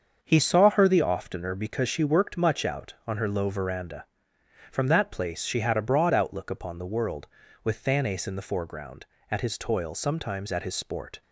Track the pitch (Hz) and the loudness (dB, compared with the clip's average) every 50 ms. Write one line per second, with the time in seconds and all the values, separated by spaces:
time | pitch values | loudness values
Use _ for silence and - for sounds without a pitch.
0 | _ _ _ _ _ - 165 156 - - - 175 196 208 - - 196 185 185 175 | _ _ _ _ _ 4 4 4 4 6 6 8 8 8 8 6 4 6 6 4
1 | - - 90 87 - - - 85 85 92 92 98 107 107 - - 127 - - - | 4 2 0 -2 -4 -8 -8 -6 -4 -4 -4 -4 -6 -4 -2 -2 -2 -2 0 0
2 | 156 143 151 175 196 - - 175 175 165 135 - - 87 71 71 - - - _ | 2 4 4 2 2 0 -2 0 2 2 2 0 -2 -4 -4 -4 -10 -14 -20 _
3 | _ - 107 107 113 101 101 101 101 98 95 98 95 92 92 92 90 85 80 71 | _ -4 -2 0 0 0 0 0 0 0 0 -2 -2 -2 -2 -4 -6 -8 -10 -14
4 | - _ _ _ _ _ _ _ _ _ _ - - - - - 131 127 156 190 | -14 _ _ _ _ _ _ _ _ _ _ -20 -20 -6 -2 -2 2 4 4 2
5 | 208 - - - 92 87 82 - - - - 120 101 120 113 110 107 113 131 147 | 2 -2 -4 -4 -4 -4 -4 -6 -6 -2 -2 0 0 2 0 0 2 2 2 4
6 | 170 175 156 110 92 - - 95 - - 95 - - 90 85 87 90 92 104 117 | 4 4 4 2 2 0 -2 -10 -6 -6 -8 -6 -6 -8 -8 -6 -6 -4 -2 -2
7 | 117 98 80 73 - _ _ - - - - _ _ - 87 - - 135 135 143 | -2 -2 -4 -6 -8 _ _ -20 -20 -20 -20 _ _ -4 -4 -2 0 0 0 2
8 | 139 107 95 90 - 101 95 98 - - 101 90 85 80 78 76 71 65 65 71 | 0 0 -2 -2 -4 -4 -6 -6 -4 -2 -2 -2 -2 -4 -8 -10 -10 -12 -14 -16
9 | - _ _ _ _ _ 107 104 - 117 - - - - 113 95 85 78 85 - | -20 _ _ _ _ _ -4 -2 -2 -4 -4 -4 -2 0 0 0 0 -4 -6 -4
10 | - 143 156 165 - 113 98 95 98 104 92 87 - 95 - - - _ - 80 | -2 -2 -2 -2 -4 -4 -4 -4 -4 -4 -4 -4 -2 -4 -6 -6 -6 _ -6 -6
11 | - - - - _ _ | -6 -10 -14 -18 _ _